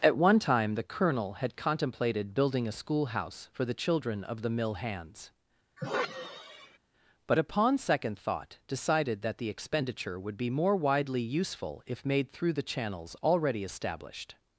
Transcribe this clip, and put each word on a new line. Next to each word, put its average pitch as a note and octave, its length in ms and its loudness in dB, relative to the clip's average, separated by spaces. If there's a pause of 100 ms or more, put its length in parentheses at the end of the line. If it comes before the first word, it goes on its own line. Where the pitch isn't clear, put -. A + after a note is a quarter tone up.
At D3 140 8
one F#3+ 220 8
time A2+ 340 4
the A2 160 -4
colonel B2 440 2
had B2 220 -4
contemplated A#2+ 760 0
building C3 340 2
a G#2+ 40 -2
schoolhouse A#2 800 -4
for C3 120 -2
the A#2+ 100 -2
children A#2+ 480 0
of A2+ 180 -6
the A#2 80 -2
mill A2+ 240 0
hands, F#2 560 -8 (2000)
but B2+ 140 4
upon A3+ 360 2
second B2 440 0
thought - 380 -4 (100)
decided C3+ 540 0
that A2 160 -4
the A2 120 -2
expenditure A2 720 -4
would G#2 160 -6
be A#2+ 140 -2
more F3 260 2
widely C#3 460 2
useful A2+ 640 -4
if - 180 -6
made C#3 260 2
through E3+ 220 0
the C#3 100 -2
channels F#2+ 580 -6
already D3 440 2
established. - 720 -8 (220)